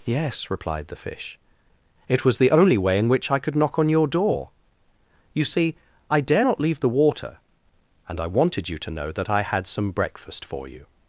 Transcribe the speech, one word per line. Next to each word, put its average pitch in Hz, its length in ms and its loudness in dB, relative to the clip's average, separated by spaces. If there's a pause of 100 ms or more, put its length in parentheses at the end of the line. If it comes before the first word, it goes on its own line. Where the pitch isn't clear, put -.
"Yes," 131 440 -2
replied 80 380 -6
the - 80 -12
fish, - 440 -14 (680)
"it 127 160 0
was 127 120 4
the 127 140 6
only 160 260 6
way 95 200 2
in 110 120 2
which 127 220 0
I 139 80 0
could 143 160 -4
knock 151 220 0
on 156 120 2
your 156 180 2
door. 156 420 -2 (840)
You 151 120 0
see 165 300 0 (340)
I 151 120 4
dare 165 240 2
not 269 160 0
leave 156 200 0
the 135 80 2
water, 139 500 0 (720)
and 82 120 -6
I 80 60 -2
wanted 101 440 0
you 80 100 -6
to - 100 -10
know 78 220 -6
that 92 180 -4
I 104 120 2
had 95 260 -4
some 101 240 -2
breakfast - 520 -6
for 67 240 -10
you." 65 180 -18 (240)